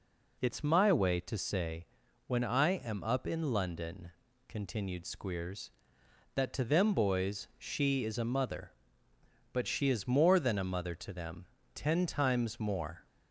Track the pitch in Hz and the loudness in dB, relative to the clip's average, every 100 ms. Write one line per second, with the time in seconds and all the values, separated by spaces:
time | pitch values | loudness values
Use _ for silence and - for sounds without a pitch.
0 | _ _ _ _ 123 - 147 165 208 143 | _ _ _ _ -4 0 2 4 6 6
1 | 92 87 - 104 - 98 82 80 - _ | 4 2 0 -6 -2 -2 -2 -4 -10 _
2 | _ _ - 123 113 123 156 190 123 104 | _ _ -2 -2 2 2 2 0 -2 -4
3 | 104 127 170 165 156 110 92 85 82 87 | 0 -2 0 -2 0 0 0 -2 -6 -8
4 | 87 - _ _ - 107 98 110 98 90 | -14 -16 _ _ -10 -8 -4 -4 -2 -4
5 | - - 98 87 85 98 - _ _ _ | -8 -8 -4 -4 -4 -8 -14 _ _ _
6 | _ _ _ - 131 - 117 156 214 151 | _ _ _ -4 -2 -2 2 4 4 4
7 | 101 92 95 104 - _ - - 139 135 | 2 2 0 -4 -12 _ -10 -2 0 2
8 | 113 107 113 131 123 80 92 _ _ _ | -2 -2 -2 -2 -2 -6 -10 _ _ _
9 | _ _ _ _ _ 127 - - 139 117 | _ _ _ _ _ -4 -2 0 2 0
10 | - 127 170 185 135 101 92 92 87 87 | 2 4 6 6 4 0 0 -2 -2 -6
11 | - 90 82 85 90 _ _ - 147 170 | -8 -6 -8 -8 -16 _ _ -6 -2 0
12 | 180 - 135 123 117 - 107 95 78 82 | -2 0 0 0 -2 -2 -2 -2 -4 -8
13 | _ _ _ | _ _ _